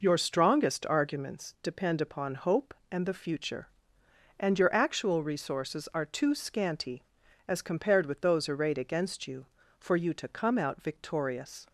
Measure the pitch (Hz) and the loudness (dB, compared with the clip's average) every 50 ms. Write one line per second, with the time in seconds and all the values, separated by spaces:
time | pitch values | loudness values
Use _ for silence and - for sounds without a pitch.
0 | 196 185 175 151 - - - 175 165 190 269 302 - 139 - - - - 156 156 | 6 4 4 4 2 0 4 4 6 6 6 4 2 0 0 -2 -2 0 2 2
1 | 143 147 - 143 139 131 127 - - - - _ - 170 165 - 190 175 165 156 | 2 0 -2 -8 -6 -8 -10 -12 -14 -18 -18 _ -8 -8 -6 -2 -2 0 0 0
2 | 151 - - 147 139 139 135 135 - 180 190 269 - _ - _ _ _ 185 180 | -2 -4 -4 -6 -6 -6 -6 -4 0 2 2 2 0 _ -20 _ _ _ -4 -4
3 | 180 190 185 - - 175 160 143 - - 117 - - - _ _ _ _ _ _ | -2 -2 -4 -6 -6 -6 -6 -4 -4 -8 -8 -8 -10 -14 _ _ _ _ _ _
4 | _ _ _ _ _ _ _ - 202 196 196 185 185 175 - 214 262 311 - - | _ _ _ _ _ _ _ -4 0 0 4 4 4 6 6 4 2 2 0 -2
5 | - 202 170 165 151 151 147 147 - - 143 135 131 - - 156 - - - 165 | 0 0 0 0 0 -2 -4 -4 -4 -4 -4 -4 -4 -6 -8 -10 -10 -4 -4 -4
6 | 151 - - - 294 285 285 - - - - 220 202 175 156 - - 127 123 131 | -4 -4 -2 0 2 2 2 0 -4 -6 -2 0 0 0 -2 -4 -6 -8 -8 -10
7 | _ _ _ _ _ _ _ _ _ - 185 170 - - 170 156 - 214 202 190 | _ _ _ _ _ _ _ _ _ -4 -4 -4 -2 -4 -4 -2 4 4 4 4
8 | 170 139 143 - - 180 170 160 - - 143 139 151 156 147 135 127 - 160 165 | 4 2 -4 0 2 2 2 2 2 -2 -2 0 0 0 0 -2 -4 -2 -2 -2
9 | 185 185 - - - - 131 131 131 _ _ _ _ _ _ _ - - 185 175 | -2 -2 -4 -10 -10 -10 -10 -12 -14 _ _ _ _ _ _ _ 0 0 2 2
10 | 170 170 156 - - 120 - - - 226 247 233 160 135 139 - - 156 151 _ | 2 0 -2 -2 -6 -10 -6 -2 0 2 2 2 0 0 -2 -4 -6 -8 -8 _
11 | - - 170 156 139 131 127 120 135 - - - - _ | -10 -4 -2 -2 -2 -2 -4 -6 -8 -12 -16 -20 -18 _